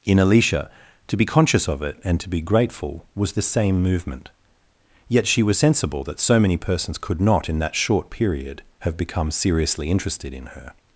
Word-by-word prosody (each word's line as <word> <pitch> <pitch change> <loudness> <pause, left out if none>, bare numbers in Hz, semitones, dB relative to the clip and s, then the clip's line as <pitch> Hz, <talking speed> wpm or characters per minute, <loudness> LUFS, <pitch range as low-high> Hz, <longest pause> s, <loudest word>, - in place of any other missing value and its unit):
In 95 -2 +4
Alicia, 100 +5 +4 0.4
to - - -3
be 115 - +4
conscious 160 +5 +3
of - - -4
it 75 0 -6
and 90 -2 -1
to 95 - -10
be 85 -2 -2
grateful 110 +9 -1
was 100 -1 -2
the 105 - -2
same 100 -3 +1
movement. 85 -8 -3 0.8
Yet - - +2
she 115 - +4
was 105 -2 +2
sensible 150 - +2
that - - -10
so 120 -2 +5
many 95 -5 +3
persons - - -4
could - - -6
not 100 -7 +2
in 80 -1 -2
that 80 0 -3
short - - 0
period 70 -11 -4 0.2
have 85 -1 -5
become 85 -2 -4
seriously 80 -3 0
interested 90 -7 -3
in 65 -1 -14
her. - - -18
90 Hz, 190 wpm, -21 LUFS, 80-105 Hz, 0.8 s, so